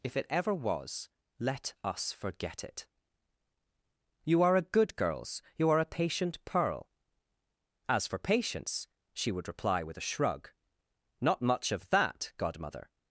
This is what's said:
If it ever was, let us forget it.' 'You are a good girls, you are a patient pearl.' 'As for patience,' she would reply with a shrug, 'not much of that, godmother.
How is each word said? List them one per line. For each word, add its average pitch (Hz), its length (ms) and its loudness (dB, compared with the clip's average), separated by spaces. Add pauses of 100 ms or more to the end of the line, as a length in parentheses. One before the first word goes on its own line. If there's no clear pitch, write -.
If 120 140 -4
it - 120 -2
ever 175 240 0
was, 95 560 -4 (300)
let 127 340 -4 (100)
us - 280 -4
forget - 520 -6
it.' - 240 -14 (1400)
'You 165 180 4
are 180 140 6
a 185 60 6
good 214 340 2
girls, 78 460 -2 (160)
you 160 120 4
are 156 100 6
a 160 60 2
patient 170 600 -2
pearl.' 117 440 0 (1000)
'As 117 180 2
for - 120 -4
patience,' - 680 -2 (260)
she - 180 -2
would 90 180 -2
reply 90 340 0
with 80 140 -8
a - 40 -12
shrug, 95 500 -2 (680)
'not 143 200 2
much 123 320 0
of - 180 -4
that, - 460 2
godmother. 80 540 -6 (200)